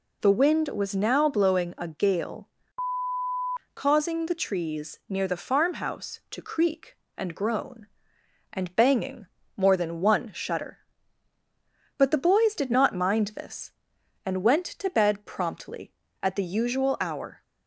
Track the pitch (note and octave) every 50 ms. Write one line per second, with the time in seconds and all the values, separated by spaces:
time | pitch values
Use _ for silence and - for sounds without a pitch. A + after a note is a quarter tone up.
0 | _ _ _ _ - G3+ G3 G3+ C4+ D4 D#4 D#4+ D#4 D4+ - G3+ G3+ G3 - F#3+
1 | G3 A3 B3 D4 D4+ - - G#3 G3 F#3+ F#3 F3+ F3 F3 - - F3+ E3+ D#3 _
2 | G3+ G3 F#3+ F3 - - - - F#3+ _ _ _ _ _ _ - B5 B5 B5 B5
3 | B5+ B5+ B5+ B5+ B5+ B5+ B5+ B5+ B5+ B5+ B5+ B5+ _ _ _ - - C#4+ D4 D4+
4 | D4 E4+ E4 E4 E4 D#4+ F4 - - - G#3 F3+ E3+ D#3 D#3 D3+ D3+ - - _
5 | _ _ G3 F#3+ G3 F3+ F3+ F3 - - B3 C#4+ D#4+ F#4 D4+ G3 E3 C3 - -
6 | - - - - _ _ - - - - - - E4+ E4 - _ - - _ _
7 | _ _ _ - F#3+ F3 E3 - - - A#3 F3 - - - - - _ _ _
8 | _ _ _ _ _ _ _ _ _ _ - F#3+ F#3 E3+ _ - A#3+ C4 C#4 A3+
9 | - - - - - _ _ _ _ _ _ - F#3+ G3 F#3+ E3 F3 D#3+ E3+ E3
10 | F3 G#3 G#3+ E3+ - G#3 E3 - - - F3 D#3+ - - - _ _ _ _ _
11 | _ _ _ _ _ _ _ _ _ _ _ _ _ _ _ _ _ _ _ -
12 | C#4 C4+ - C4+ C4 E4+ F#4+ G#4+ A4+ G#4+ - - C#4 B3 B3 B3+ C4+ - - F3+
13 | F3+ F#3+ G#3+ A3+ G#3 G#3 - - - - - - - - _ _ _ _ _ _
14 | _ _ _ _ _ F#3+ F#3 F#3 F3+ A3 C#4 F4 F4 - - _ - F#4 - A#3
15 | G#3 G#3 G#3 G#3 _ - - - F3+ E3+ E3 - - - - - G2 - _ _
16 | _ _ _ _ - F#3+ - - F#3 E3+ F3+ G#3+ A#3 A#3+ B3 C4+ C4+ C4+ C4+ -
17 | F#3 E3+ D#3 C#3 A#2+ G2 - - _ _ _ _ _